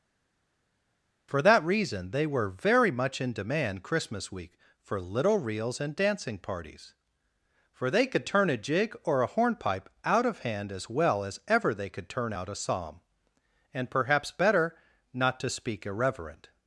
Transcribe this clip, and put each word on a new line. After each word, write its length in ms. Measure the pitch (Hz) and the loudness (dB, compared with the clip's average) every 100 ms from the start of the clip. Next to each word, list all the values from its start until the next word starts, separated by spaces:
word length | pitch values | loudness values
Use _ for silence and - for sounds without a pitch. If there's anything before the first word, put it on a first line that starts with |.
| _ _ _ _ _ _ _ _ _ _ _ _ _ | _ _ _ _ _ _ _ _ _ _ _ _ _
For 140 | 139 | 4
that 180 | 170 220 | 6 6
reason 480 | 160 214 196 95 90 | 4 0 -2 -4 -4
they 160 | 131 156 | -2 0
were 240 | 139 101 | 0 -2
very 400 | 92 190 247 226 | 0 2 4 4
much 320 | 123 135 - | 2 -2 -2
in 120 | 127 | -4
demand 500 | 107 101 156 120 95 | -4 -2 -2 -2 -4
Christmas 480 | - 160 - 104 - | -4 -4 -4 -8 -8
week 260 | 95 80 _ _ _ | -10 -12 _ _ _
for 180 | _ 101 | _ -6
little 380 | 90 107 180 214 | -4 0 2 2
reels 420 | 117 107 113 120 | 0 -4 -4 -4
and 140 | 147 | -6
dancing 460 | 147 202 208 - 101 | -2 -2 0 -6 -8
parties; 560 | - 90 76 73 - _ _ _ _ _ _ _ _ | -6 -8 -8 -18 -20 _ _ _ _ _ _ _ _
for 200 | _ 127 | _ 0
they 160 | 185 262 | 2 2
could 180 | - - | 0 2
turn 240 | 202 190 | 2 4
a 80 | 120 | 0
jig 380 | 117 165 220 - | 0 0 0 -4
or 180 | - 135 | 0 2
a 80 | 120 | 2
hornpipe 600 | - 240 220 104 95 - _ | 2 0 0 -2 -2 -6 _
out 220 | 160 208 247 | 0 2 2
of 140 | 196 | -2
hand 320 | 120 104 101 | -4 -4 -6
as 180 | 95 - | -8 -4
well 340 | 117 165 104 | 2 2 2
as 160 | 98 - - | -2 -8 0
ever 260 | 226 180 | 2 2
they 160 | 104 98 | -2 -6
could 220 | - 92 | -8 -8
turn 240 | - 117 | -4 -4
out 160 | 95 92 | -4 -6
a 80 | 101 | -6
psalm, 460 | - 101 82 80 _ _ _ _ _ _ _ | -2 -2 -4 -14 _ _ _ _ _ _ _
and 160 | 131 123 | -8 -2
perhaps 420 | 135 120 147 - | -2 4 2 2
better, 460 | - 190 202 165 - _ _ _ | 2 4 4 0 -4 _ _ _
not 260 | 127 131 - | 0 0 2
to 100 | 127 | -6
speak 360 | - - 104 101 | -4 -6 -6 -6
irreverent. 640 | 101 131 - 80 76 - _ | 0 0 0 -12 -14 -20 _